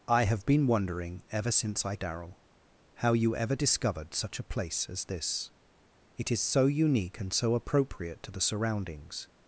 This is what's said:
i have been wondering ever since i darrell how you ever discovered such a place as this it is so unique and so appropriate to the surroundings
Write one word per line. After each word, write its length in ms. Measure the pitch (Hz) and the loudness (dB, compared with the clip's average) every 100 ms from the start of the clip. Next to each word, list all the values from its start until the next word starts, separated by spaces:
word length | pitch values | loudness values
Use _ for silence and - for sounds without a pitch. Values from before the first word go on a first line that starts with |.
| - | 4
i 160 | 120 | 4
have 220 | 107 107 | 4 2
been 220 | - 147 135 | 4 4 6
wondering 560 | 110 95 87 87 90 - | 4 2 -2 -6 -8 -4
ever 200 | 107 110 | -2 0
since 340 | - 107 101 | 0 0 -2
i 100 | 98 98 | -4 -4
darrell 440 | 90 82 87 - _ _ _ _ _ | -4 -6 -10 -16 _ _ _ _ _
how 180 | - 120 | 0 2
you 200 | 117 113 | 4 4
ever 220 | - 113 | 2 0
discovered 580 | 135 143 - 113 85 78 | 0 0 2 0 -2 -6
such 280 | - 101 - | -6 -6 -8
a 80 | - | -4
place 400 | - 85 - - | -4 -2 -4 -6
as 160 | 95 | -8
this 480 | - 90 - - - _ _ _ _ _ _ - | -6 -6 -4 -6 -8 _ _ _ _ _ _ -8
it 160 | - | -2
is 80 | 117 | -2
so 260 | - 139 135 | 2 4 4
unique 540 | 143 156 123 92 - | 4 4 4 0 -6
and 120 | 95 | -4
so 220 | - 117 | 0 2
appropriate 720 | 117 - 143 135 - 85 80 | 0 2 2 2 -4 -8 -8
to 80 | - | -10
the 80 | 92 | -4
surroundings 880 | - 104 113 107 95 76 78 - - _ | -2 0 0 -2 -4 -8 -12 -14 -14 _